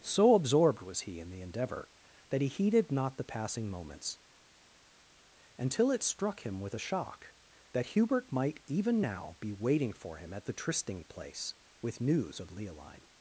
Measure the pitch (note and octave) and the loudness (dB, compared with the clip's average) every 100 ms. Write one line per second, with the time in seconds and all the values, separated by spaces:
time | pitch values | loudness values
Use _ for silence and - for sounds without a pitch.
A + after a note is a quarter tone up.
0 | - - A3 G#3+ C#3 C#3+ E3 G#2 F#2 F2+ | 0 6 8 8 8 6 6 4 -6 -8
1 | - E2+ E2 F#2 F2+ A2 B2+ D#2+ - - | -8 -8 -10 -10 -8 -4 -4 -4 -10 -20
2 | - - - C3+ C#3 - G3+ A3+ - C#3 | -20 -20 -4 0 0 2 4 4 4 0
3 | C3+ C3 C3 A2+ A2 - G#2+ F2+ D#2 D2 | 0 -4 -8 -6 -4 -4 -4 -6 -8 -10
4 | - - - - - - - - - - | -10 -12 -20 -20 -20 -20 -20 -20 -20 -20
5 | - - - - - - C3 - B3+ B3 | -20 -20 -20 -20 -20 -4 -2 2 2 2
6 | - - G#3 - - F#2+ G2+ A2+ - F#3 | -2 -2 -2 -2 -6 -4 -4 -6 -2 -4
7 | A2+ - - - - - - B2 B2 G#3 | -4 -10 -20 -20 -20 -20 -4 -4 2 2
8 | A3+ A#3+ - C3 C#3 - - D#3 G#3 A#3 | 4 2 0 0 0 -2 -4 0 2 2
9 | C#3+ G2 D2 E2 G#2+ G2 A#2 D3+ B2 - | 0 -2 -8 -8 -8 -2 2 2 2 -4
10 | F2+ D#2 E2+ G2 - G#2+ - - - F#2+ | -10 -10 -10 -8 -8 -6 -4 -4 -4 -8
11 | - - C#2+ - - - - - A#2 - | -10 -12 -12 -10 -12 -12 -20 -8 -8 -2
12 | B2 D#3+ E2+ - E2+ F2+ G#2 D#2 C#2+ D2 | 2 2 0 -8 -12 -10 -12 -12 -18 -20
13 | - - | -20 -20